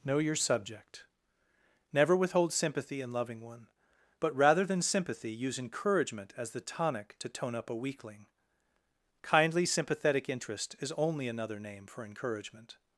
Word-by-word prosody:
Know 135 0 +1
your 155 +1 +1
subject. 110 -8 -1 0.9
Never 150 +5 +7
withhold 180 -2 +3
sympathy 145 -4 -1
in 125 -2 -8
loving 120 -1 -4
one, 115 -1 -17 0.5
but 160 -4 0
rather 150 +8 +7
than 190 -2 0
sympathy, 165 - 0
use 125 +3 -4
encouragement 120 - -1
as 120 -2 -6
the 125 - -8
tonic 150 - -4
to 125 - -7
tone 120 0 -6
up 115 - -7
a 120 - -5
weakling. 115 -5 -9 1.0
Kindly 165 +2 +5
sympathetic 150 -4 +1
interest 115 -6 -5
is 140 - -5
only 150 -4 -1
another 110 -2 -6
name 100 -1 -13
for 120 +5 -12
encouragement. 110 0 -9
130 Hz, 150 wpm, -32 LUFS, 115-155 Hz, 1.0 s, Never